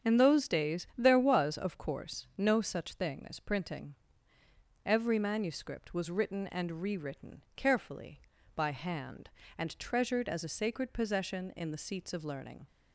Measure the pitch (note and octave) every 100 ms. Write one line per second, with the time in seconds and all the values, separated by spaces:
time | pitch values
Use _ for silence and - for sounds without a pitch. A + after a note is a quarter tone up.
0 | A3+ A#3 C4 D4 - E3 D3+ E3+ - -
1 | B3 B3+ C4 A#3 D3 D#3 E3+ - - C3+
2 | - - - - G3+ A3 G#3 F3 - -
3 | E3+ C#3 - E3+ - G3+ - C3+ C#3+ C#3+
4 | _ _ _ _ _ _ _ _ - A3
5 | A#3 A3 G3+ G#3+ F#3+ - - C#3 - F3
6 | D#3+ F3+ G#3+ G3 G3 F3+ F3 E3 G3 G3
7 | C#3+ C#3 - - _ - C4+ B3+ - C#3
8 | - D3 - _ _ - D3+ C3 E3 D#3+
9 | B2+ - - - - - E3 - - A#3+
10 | B3 B3 A#3 E3+ D#3+ - G#3+ A#3+ B3+ -
11 | A3 G3+ F3+ F#3 F#3 - E3 D3+ - F#3+
12 | - F3 D3+ C#3 B2+ B2 C3+ _ _